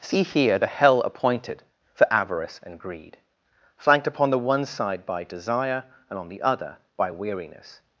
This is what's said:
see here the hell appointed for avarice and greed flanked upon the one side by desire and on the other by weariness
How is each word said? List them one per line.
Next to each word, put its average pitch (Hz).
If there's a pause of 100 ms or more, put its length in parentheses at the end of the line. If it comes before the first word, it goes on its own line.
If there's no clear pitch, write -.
see 190
here 123
the 101
hell 131
appointed - (300)
for -
avarice 92
and 87
greed 80 (580)
flanked 143
upon 139
the 131
one 135
side 98
by 87
desire 123 (240)
and 98
on 87
the 95
other 85 (180)
by 92
weariness 90 (200)